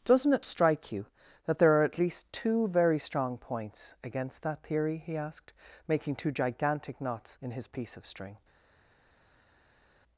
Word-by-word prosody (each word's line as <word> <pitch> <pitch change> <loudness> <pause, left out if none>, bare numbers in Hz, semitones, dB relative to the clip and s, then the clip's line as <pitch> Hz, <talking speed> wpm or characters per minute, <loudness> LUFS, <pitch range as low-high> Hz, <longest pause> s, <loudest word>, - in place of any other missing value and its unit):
"Doesn't 260 +3 +6
it 265 - +1
strike 160 -5 +4
you 100 -2 -6 0.4
that 160 0 -1
there 165 -3 +9
are 150 0 +7
at 150 - -1
least 175 -1 -1
two 225 0 +2
very 170 -4 +4
strong 130 -4 -2
points 110 -4 -6
against 130 +1 -5
that 155 -2 -5
theory?" 155 0 -1
he 160 +1 -8
asked, 155 +1 -7 0.3
making 150 -3 0
two 155 - -2
gigantic 145 +2 -2
knots 125 -5 -6
in 125 -2 -8
his 120 -2 -7
piece 120 0 -4
of - - -17
string. 100 +2 -6
150 Hz, 160 wpm, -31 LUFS, 125-160 Hz, 0.4 s, there